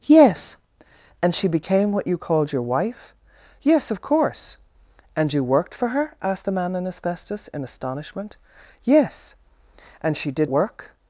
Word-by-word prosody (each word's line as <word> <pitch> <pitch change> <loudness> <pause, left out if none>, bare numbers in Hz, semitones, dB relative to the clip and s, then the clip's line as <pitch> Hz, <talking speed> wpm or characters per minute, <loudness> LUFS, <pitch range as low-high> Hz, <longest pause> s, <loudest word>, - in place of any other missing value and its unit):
"Yes." 305 0 +8 0.6
"And 175 0 +2
she 200 +2 +4
became 190 +4 +1
what 200 -1 -3
you 180 - 0
called 155 -3 -1
your 135 -4 -2
wife?" 130 - -4 0.5
"Yes, 300 -4 +4
of 205 - -5
course." 305 +2 0 0.6
"And 155 -2 0
you 145 -2 +1
worked 135 +6 0
for 245 -2 -2
her?" 295 +4 -3
asked 190 0 -4
the 200 - -1
Man 180 -1 -3
in 185 0 -4
Asbestos 180 +3 -5
in 145 -2 -9
astonishment. 145 - -7 0.4
"Yes." 290 +4 +3 0.6
"And 160 -2 -2
she 145 - -3
did 155 0 -1
work?" 145 - -3
180 Hz, 155 wpm, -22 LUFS, 150-210 Hz, 0.6 s, Yes